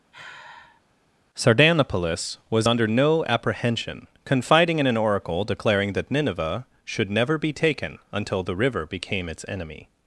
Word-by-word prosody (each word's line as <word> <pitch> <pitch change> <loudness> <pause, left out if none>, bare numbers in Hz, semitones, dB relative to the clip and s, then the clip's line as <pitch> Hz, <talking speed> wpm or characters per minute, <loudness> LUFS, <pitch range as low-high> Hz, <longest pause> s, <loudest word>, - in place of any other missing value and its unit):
Sardanapalus 130 - +3
was 110 +1 +2
under 115 -1 +3
no 150 +8 +3
apprehension, 115 0 -2 0.2
confiding 155 +5 +4
in 135 - +2
an 125 -3 +2
oracle 110 -3 -1
declaring 100 -2 0
that - - -5
Nineveh 125 - -2 0.2
should 95 - -3
never 120 +9 +1
be 155 0 -3
taken 155 -1 -2 0.2
until 100 -2 -3
the 90 -1 -5
river 130 +5 -1
became 95 -1 -6
its 80 - -11
enemy. 85 -6 -11
115 Hz, 130 wpm, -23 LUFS, 100-140 Hz, 0.2 s, confiding